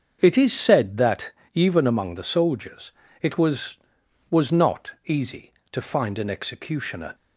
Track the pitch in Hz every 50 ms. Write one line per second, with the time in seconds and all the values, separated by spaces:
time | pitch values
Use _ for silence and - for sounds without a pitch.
0 | _ _ _ _ - 180 175 254 277 247 - - - - 208 151 113 95 101 107
1 | 123 113 101 - - - _ _ _ _ _ 170 175 190 170 170 139 123 117 110
2 | 95 90 87 90 92 - - 170 170 170 139 104 - - - - - - _ _
3 | _ _ _ _ - 156 - - 165 156 143 120 - - - _ _ _ _ _
4 | _ _ _ _ _ _ 170 165 147 117 170 170 170 123 90 - _ - - _
5 | _ - 156 143 127 113 - - - _ _ _ _ _ - 127 - - - 147
6 | 123 104 101 107 104 101 98 - - - 120 _ - - 156 143 - - - 90
7 | 80 76 - _ _ _ _